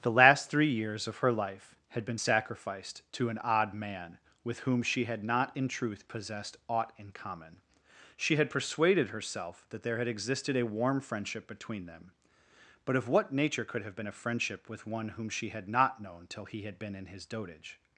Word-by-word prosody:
The 120 - +1
last 130 +4 +11
three 150 0 +5
years 110 -2 -2
of 110 - -7
her 130 - +4
life 100 -4 -4
had 120 -3 -5
been 115 +1 -4
sacrificed 110 0 -1
to 120 - 0
an 110 -1 -4
odd 110 -3 +2
man 95 -4 -9 0.3
with 120 0 -5
whom 125 -2 +2
she 120 +1 +2
had 115 -3 -5
not 125 +4 +2
in 130 -1 0
truth 120 -5 -4
possessed 105 -2 -8
aught 115 -1 0
in 100 -2 -16
common. 85 -2 -12 0.6
She 160 - +3
had 150 - +4
persuaded 160 +7 +4
herself - - -7
that - - -10
there 120 0 -1
had 120 - 0
existed 130 +5 -1
a 120 -2 +2
warm 125 +5 +1
friendship 110 -7 -6
between 100 -6 -9
them; 85 +2 -18 0.7
but 130 - 0
of 125 -2 +1
what 195 -3 +4
nature 140 -3 +1
could 120 -4 -5
have 105 -3 -12
been 110 - -6
a 100 - -7
friendship 120 +2 -3
with 110 -1 -12
one 110 0 -5
whom 110 0 -8
she 110 +2 -3
had 110 -3 -9
not 130 +2 +4
known 85 -3 -15
till 105 - -10
he 105 +1 -10
had 105 -4 -10
been 105 -2 -8
in 95 -1 -12
his 95 0 -14
dotage? 90 -9 -10
110 Hz, 205 wpm, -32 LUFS, 105-125 Hz, 0.7 s, last